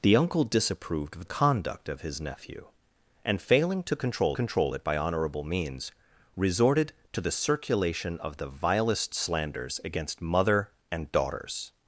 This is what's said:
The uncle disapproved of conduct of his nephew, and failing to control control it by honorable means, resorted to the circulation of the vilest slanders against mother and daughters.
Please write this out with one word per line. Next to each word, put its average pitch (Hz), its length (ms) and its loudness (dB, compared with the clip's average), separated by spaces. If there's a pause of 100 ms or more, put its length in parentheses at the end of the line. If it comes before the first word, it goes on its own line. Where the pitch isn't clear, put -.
The 104 140 8
uncle 160 300 4
disapproved 87 680 -2
of 87 100 -12
conduct - 640 0
of 69 140 -8
his 78 180 -6
nephew, - 480 -10 (560)
and - 160 0
failing 180 440 2
to 147 120 -2
control 95 420 0
control 76 440 0
it - 100 -8
by 76 120 0
honorable 78 480 0
means, 76 480 -4 (440)
resorted 117 580 2 (180)
to - 80 -4
the 80 120 -2
circulation 95 880 0
of 78 180 -8
the 71 100 -6
vilest 92 680 0
slanders 76 680 -4
against 80 380 -6
mother 95 480 2 (200)
and 82 220 -6
daughters. - 600 -2 (140)